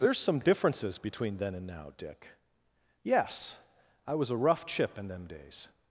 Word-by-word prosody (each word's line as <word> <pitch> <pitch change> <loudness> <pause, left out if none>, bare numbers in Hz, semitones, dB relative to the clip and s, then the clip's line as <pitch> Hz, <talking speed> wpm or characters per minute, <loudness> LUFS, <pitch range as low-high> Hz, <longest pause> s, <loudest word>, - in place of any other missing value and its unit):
"There's 265 - +5
some 185 -11 +2
differences 135 - +3
between 105 +1 -5
then 100 0 -3
and 90 0 -9
now, 75 -6 -13
Dick." - - -14 0.7
"Yes. - - +1 0.5
I 145 - -1
was 140 -5 0
a - - +1
rough 165 +7 +3
chip 165 -7 -1
in 100 -1 -9
them 90 -1 -11
days." 75 -5 -13
105 Hz, 175 wpm, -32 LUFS, -, 0.7 s, There's